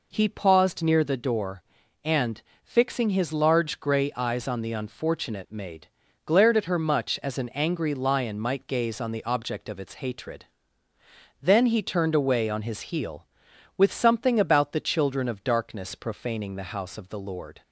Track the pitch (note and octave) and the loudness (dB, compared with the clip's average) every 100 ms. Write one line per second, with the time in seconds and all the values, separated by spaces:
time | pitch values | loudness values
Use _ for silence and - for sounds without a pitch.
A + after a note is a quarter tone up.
0 | _ - G#3+ - G3+ F#3 F#3 - D#3+ D#3+ | _ 0 0 2 4 6 4 2 2 4
1 | C#3+ C3 B2+ A2+ F#2+ F#2+ _ _ _ _ | 2 -2 0 -2 -2 -8 _ _ _ _
2 | D#3 D#3+ A#2+ A2 _ _ _ - B3 - | -2 0 0 -4 _ _ _ 2 2 0
3 | A3+ F#3+ D#3+ D3+ D#3 E3 D#3+ - C#3+ C#3 | 0 0 0 2 4 4 2 -4 0 2
4 | C#3 - A#2+ A#2+ C3 A#2+ A2+ A2+ G#2 - | 0 -2 -2 -2 -2 -4 -4 -4 -6 -4
5 | D#3+ E3 - G#2 F#2+ G#2+ F#2+ D#2+ - _ | -2 -2 -4 -8 -8 -10 -10 -12 -18 _
6 | _ _ - E3+ A3+ A3 E3+ F3 D#3 C#3 | _ _ 2 4 6 4 0 -2 0 0
7 | - - C#3+ C3+ B2 C#3 D#3 F3 D#3 C#3 | -2 -6 -4 -4 -6 -2 -2 0 -2 0
8 | C3 C3+ A#2+ G#2 A2+ C3+ - B2+ A#2 A2 | 0 0 -2 -4 -4 -4 -4 -2 -2 -4
9 | A#2 A2+ A#2 B2 - G#2+ - F#2 F#2+ - | -6 -4 -4 -4 -4 -8 -8 -10 -10 -8
10 | C3 B2 - C#2+ - _ _ _ _ _ | -8 -8 -12 -14 -18 _ _ _ _ _
11 | _ - _ _ C#3 G#3 B3 A3+ G3 F3+ | _ -20 _ _ 4 4 6 2 0 0
12 | D#3+ D3+ C3+ B2 A2 G#2+ A2 G#2+ - E3 | 2 2 2 2 0 -2 -4 -8 -6 -6
13 | F#2+ D2+ _ _ _ - _ - G3 - | -6 -10 _ _ _ -20 _ 0 0 4
14 | A#3 A#3 B3+ A#3 D#3+ D3 D3 D#3 - - | 2 4 2 2 4 4 2 -2 -2 0
15 | C#3+ C3+ B2 G#2 - A#2 - G#2+ - - | 0 0 -4 -4 0 0 -2 -10 -10 -8
16 | A#2 - B2 A2+ G2+ G2 F#2 G#2 F#2 - | -8 -6 -6 -4 -6 -6 -6 -8 -8 -12
17 | F#2 G#2 G2 F#2 D2+ D2+ _ | -10 -8 -6 -8 -10 -16 _